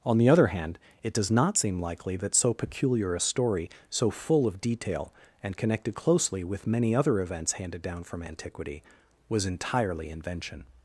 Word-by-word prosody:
On 115 -2 +3
the 120 +2 +7
other 165 +1 +9
hand, 85 -3 -6 0.2
it 115 - -5
does 105 -4 +1
not 125 - +4
seem 95 - +2
likely 85 +2 -6
that 100 +2 -4
so 120 -2 +7
peculiar 115 - -1
a - - -5
story, 115 -7 +1 0.2
so - - +1
full 155 -5 +2
of 95 -3 -3
detail, 115 0 -4 0.3
and 100 -2 -6
connected 110 0 -2
closely 155 - +2
with 95 +2 -7
many 115 0 +1
other 120 -6 +3
events 90 -2 -2
handed 90 -3 -9
down 85 -1 -8
from 85 0 -10
antiquity, 80 -2 -11 0.5
was 110 -3 +1
entirely 90 -4 -2
invention. 80 -2 -9
100 Hz, 175 wpm, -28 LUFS, 90-115 Hz, 0.5 s, other